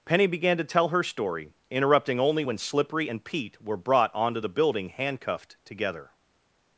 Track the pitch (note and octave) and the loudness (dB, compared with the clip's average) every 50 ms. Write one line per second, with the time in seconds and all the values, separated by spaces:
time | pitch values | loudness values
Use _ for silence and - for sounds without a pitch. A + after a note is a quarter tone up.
0 | _ - E3 F#3 G3+ F#3 E3+ E3 E3 F3+ F3 E3 D#3 - - E3+ E3+ D3+ E3 F3+ | _ 0 2 2 2 2 0 0 0 0 0 0 -2 0 2 2 2 4 2 0
1 | E3 - - - A2 F#2 E2+ D#2+ D#2 D2+ _ _ _ _ B2+ C3 C#3 C#3 D3 C#3 | 0 -2 -4 -2 -2 -2 -2 -4 -8 -12 _ _ _ _ -2 0 4 6 4 4
2 | - C#3 B2+ B2 C3 D3 D#3 D#3 D3 C3 A2+ G2 - - - C#3+ C#3 - D3+ D#3+ | 4 0 0 2 2 2 2 0 -2 -2 -4 -4 -6 -2 0 0 0 0 -2 -4
3 | D#3 C3+ A#2 G#2+ _ - - E3 A2+ G2 - _ - G#2 G#2+ F#2 F2 B2 C3+ B2+ | -4 -4 -6 -8 _ -6 -6 -6 -6 -6 -12 _ -6 -6 -6 -4 2 4 4 4
4 | A2+ - - G#2+ A2+ A#2 A#2 A#2 G#2+ G2+ F2+ C#3+ D#3 D3+ A2+ G#2+ F#2 F2 - - | 4 2 2 0 0 0 0 -2 -6 -4 0 0 0 2 0 -2 -6 -6 -8 -6
5 | C3+ C#3 C#3 B2+ - G#2+ F2+ E2 - _ - _ _ - G#2+ F#2+ G#2 G2 F2 D#2+ | -6 -6 -6 -6 -6 -6 -6 -6 -8 _ -20 _ _ -18 -8 -4 -4 -4 -4 -6
6 | C#2 - _ _ _ _ _ _ _ _ _ _ _ _ _ | -14 -18 _ _ _ _ _ _ _ _ _ _ _ _ _